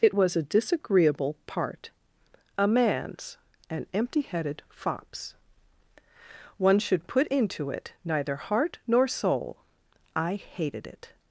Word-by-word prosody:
It 445 -2 +7
was 185 -3 +3
a 165 - +2
disagreeable 175 - +3
part, - - -5 0.6
a 200 0 +3
man's, 250 - +1 0.3
an 160 -1 -6
empty 245 +8 +1
headed 165 - -4
fop's. - - -6 1.3
One 195 +1 +7
should 185 -5 +1
put 265 +4 +3
into 200 - 0
it - - -8
neither 145 -4 -1
heart 215 - -1
nor 245 +3 +5
soul: 255 - -1 0.6
I 165 +4 0
hated 165 -6 -6
it. - - -16
195 Hz, 120 wpm, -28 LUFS, 160-245 Hz, 1.3 s, It